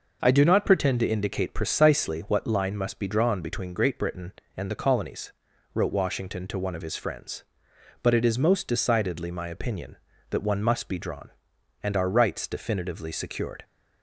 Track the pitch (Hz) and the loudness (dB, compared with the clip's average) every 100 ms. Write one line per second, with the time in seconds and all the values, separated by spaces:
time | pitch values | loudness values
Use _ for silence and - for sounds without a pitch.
0 | _ _ 123 131 147 196 - 190 147 123 | _ _ 4 6 6 4 6 4 4 2
1 | 110 107 101 - 92 - 107 - 156 143 | 0 0 -2 -2 -2 -2 -2 4 6 6
2 | - 80 95 104 - 107 95 104 95 - | -2 -6 0 -2 2 0 0 -2 -4 -4
3 | 98 107 120 98 80 - 90 90 127 - | -2 0 0 0 -4 -6 -6 0 0 0
4 | 98 - 90 - _ - 98 104 139 123 | -4 -4 -10 -12 _ -8 -6 -2 2 2
5 | 80 - - _ _ _ _ 113 92 98 | 0 -10 -16 _ _ _ _ 0 0 2
6 | 92 - 95 90 90 101 95 87 80 - | -2 -4 -6 -8 -6 -4 -4 -4 -8 -6
7 | 90 64 - - _ _ _ _ - _ | -8 -8 -12 -14 _ _ _ _ -20 _
8 | 120 117 117 117 156 190 - 120 - 113 | 2 4 2 2 2 2 0 -2 2 2
9 | 98 85 87 87 85 82 127 98 67 - | 0 -4 -6 -6 -8 -4 -4 -4 -8 -16
10 | _ _ _ 90 101 101 107 120 - 90 | _ _ _ -2 0 0 2 0 -2 -6
11 | 87 71 - _ _ _ _ _ 101 98 | -4 -10 -14 _ _ _ _ _ -2 0
12 | 92 110 110 - - 87 - 101 90 80 | 2 4 2 0 -8 -6 -2 -2 -2 -6
13 | 80 - 87 - 80 50 - _ _ _ | -8 -8 -8 -6 -6 -6 -18 _ _ _